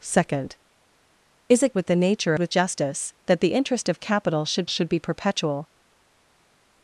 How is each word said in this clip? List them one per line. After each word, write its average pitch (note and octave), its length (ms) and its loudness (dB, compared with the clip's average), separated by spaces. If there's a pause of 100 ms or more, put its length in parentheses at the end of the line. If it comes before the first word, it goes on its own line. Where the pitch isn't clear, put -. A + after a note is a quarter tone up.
Second. D3 520 -2 (920)
Is B3 140 6
it C4+ 140 0
with F#3 100 0
the F3 120 2
nature F3+ 420 2
with F3 120 -2
justice, F3 640 -2 (140)
that F3+ 140 2
the E3+ 100 2
interest B3+ 380 -2
of E3+ 100 -2
capital E3+ 460 -2
should F3 220 -4
should E3+ 240 -4
be E3+ 100 0
perpetual? D#3 720 -4 (1120)